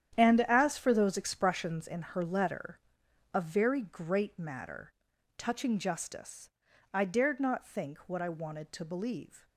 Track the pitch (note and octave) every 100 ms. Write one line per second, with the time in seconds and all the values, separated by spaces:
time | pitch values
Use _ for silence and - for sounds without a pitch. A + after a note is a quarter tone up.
0 | _ - A3+ A3+ A#3 A#3+ D4 - C4 A3
1 | G3+ G3 - - F#3+ F3+ F3 E3 - F3
2 | D#3 - E3+ F#3+ F#3 - - - _ _
3 | _ _ _ F#3+ D#3+ F#3+ A#3 C#4 G3+ -
4 | E3 G3 G#3 - D#3+ B2+ F#2 C#2+ G1+ _
5 | _ _ _ - - A#3+ C4 G#3 F#3 E3
6 | - - - - - _ _ _ _ G3
7 | G3 A3 C#4 C4+ C4+ B3+ - G#3+ C#3+ D#3
8 | - F3+ F3 D#3+ D#3 D#3 D#3 - D#3+ F3+
9 | A#3 F#3 - - _